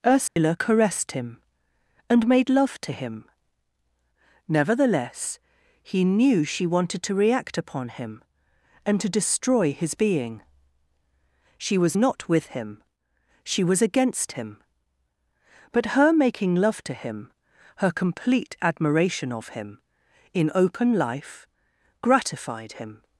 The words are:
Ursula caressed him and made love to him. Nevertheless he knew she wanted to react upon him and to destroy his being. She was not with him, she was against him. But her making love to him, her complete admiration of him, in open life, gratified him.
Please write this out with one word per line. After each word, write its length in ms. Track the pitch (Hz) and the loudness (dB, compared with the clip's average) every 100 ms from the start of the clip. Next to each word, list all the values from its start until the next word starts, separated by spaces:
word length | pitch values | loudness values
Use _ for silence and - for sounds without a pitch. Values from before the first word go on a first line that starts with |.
Ursula 520 | 240 262 - 170 156 170 | 4 4 2 2 2 2
caressed 540 | - 220 214 - - | 2 4 4 0 -6
him 300 | 139 120 117 _ _ _ _ _ _ _ | -8 -8 -14 _ _ _ _ _ _ _
and 180 | 240 226 | 2 4
made 220 | 254 254 | 4 4
love 320 | 262 269 - | 2 2 -2
to 120 | - | -10
him. 340 | 120 123 110 - _ _ _ _ _ _ _ _ _ _ _ - | -8 -8 -10 -16 _ _ _ _ _ _ _ _ _ _ _ -2
Nevertheless 880 | 156 147 240 269 165 120 - - - _ _ _ _ | 0 2 2 2 2 -2 -10 -12 -12 _ _ _ _
he 220 | - 190 | -4 0
knew 380 | 185 202 269 202 | 2 4 4 2
she 240 | 151 - 175 | 0 -2 -2
wanted 360 | 175 175 180 | 0 -2 -6
to 120 | - | -4
react 440 | 196 214 247 - - | 0 2 0 -4 -10
upon 320 | - 143 120 | -8 -10 -10
him 320 | - 117 107 _ _ _ _ _ _ - | -10 -12 -12 _ _ _ _ _ _ -2
and 120 | 208 | 0
to 80 | 202 | 0
destroy 640 | 214 - - - 254 160 | -2 -2 -2 0 2 2
his 220 | 139 165 | 0 -6
being. 500 | - 214 165 117 110 _ _ _ _ _ _ _ _ _ _ _ _ | 0 0 0 -4 -10 _ _ _ _ _ _ _ _ _ _ _ _
She 200 | - 190 | -2 2
was 180 | 170 | 2
not 340 | 196 247 - - | 2 0 0 0
with 200 | 165 - | 0 0
him, 360 | 131 107 104 _ _ _ _ _ _ - | -10 -10 -16 _ _ _ _ _ _ -6
she 180 | - | -2
was 180 | 175 185 | 0 2
against 520 | 226 262 254 - - | 2 2 0 -2 -8
him. 280 | - 110 104 _ _ _ _ _ _ _ _ _ - _ | -8 -10 -14 _ _ _ _ _ _ _ _ _ -20 _
But 240 | 233 233 262 | -4 0 2
her 140 | 302 | 4
making 440 | 330 254 - 185 175 | 4 2 0 0 2
love 260 | 208 - | 2 -2
to 100 | - | -10
him, 380 | 123 123 107 113 _ _ _ - - | -10 -8 -10 -14 _ _ _ -20 -2
her 140 | 190 | -2
complete 680 | - 180 - - 254 - - | 0 -4 -2 0 0 0 -4
admiration 680 | 170 - 151 156 180 - 135 | -4 0 0 2 0 -2 -8
of 180 | 117 - | -8 -10
him, 300 | 117 104 104 _ _ _ _ _ | -12 -12 -16 _ _ _ _ _
in 180 | 190 156 | -2 0
open 440 | 190 185 - 240 220 | 2 2 2 0 2
life, 500 | 123 131 - - - _ _ _ _ _ | 0 -4 -10 -20 -20 _ _ _ _ _
gratified 720 | 233 262 - 147 - 113 110 | 2 2 2 -10 -10 -10 -12
him. 320 | - 110 107 _ | -14 -14 -14 _